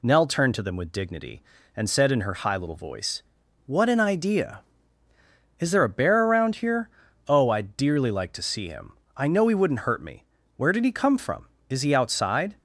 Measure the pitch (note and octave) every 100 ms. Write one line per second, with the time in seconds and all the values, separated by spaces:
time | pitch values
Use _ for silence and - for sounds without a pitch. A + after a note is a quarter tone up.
0 | A#2+ D3+ D#3 - C3+ A2 F#2+ F2+ F2 G2
1 | F#2 E2+ A#1+ - _ _ _ - G#2+ -
2 | C#3 C3 G2 F2+ G#2 G2 F2 D#2+ D#2+ A1
3 | - - _ _ _ _ - D3+ A#3 A#3
4 | G#3 F#3 F#3 G#3 - - _ _ _ _
5 | _ _ _ _ _ _ E3+ G3 A#2+ G2
6 | D3+ A3 A3+ A3+ A3+ G#3+ A#3 A#3 A3+ _
7 | _ _ - C#3+ B2+ G#2+ G2+ - C#3 D3
8 | B2+ G2 F#2 - - - F2+ C2 G1+ _
9 | _ - C#3+ F3+ A3+ G#3 F#3 B2 - A#2
10 | D2+ - _ _ _ - C#3+ G#3 B3+ -
11 | C#4 C4+ - E2 - _ _ C3+ C#3+ C#3
12 | A#2 - G2 A#2+ G3 -